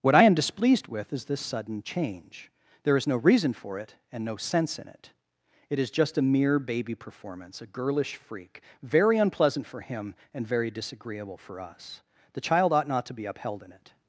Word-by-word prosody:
What 135 +2 +5
I - - +12
am 225 -4 +10
displeased 215 - +3
with 105 -2 -8
is 140 -3 -6
this 140 -1 -4
sudden 110 -5 -6
change. 100 - -7 0.3
There 145 -1 +4
is 140 - 0
no 135 -4 +2
reason 175 - +5
for 100 -3 -10
it 105 - -12 0.2
and 120 -3 -7
no 110 -1 -6
sense 165 - -1
in - - -15
it. - - -22 0.6
It 145 - -2
is 135 -3 -1
just 155 -1 +1
a 145 - +3
mere 135 +2 +4
baby 120 -3 -4
performance, 95 -3 -15
a 115 - -14
girlish 135 +6 -3
freak, 95 -4 -15 0.2
very 160 - +4
unpleasant 160 -9 +2
for - - -12
him 105 -5 -9 0.2
and 120 -6 -7
very 115 -1 -1
disagreeable 105 -2 -10
for - - -15
us. - - -14 0.3
The - - -8
child 175 +2 +3
ought 150 -1 +3
not 130 -3 -2
to - - -11
be 110 -3 -10
upheld 100 0 -8
in - - -20
it." - - -27
130 Hz, 205 wpm, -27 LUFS, 110-150 Hz, 0.6 s, I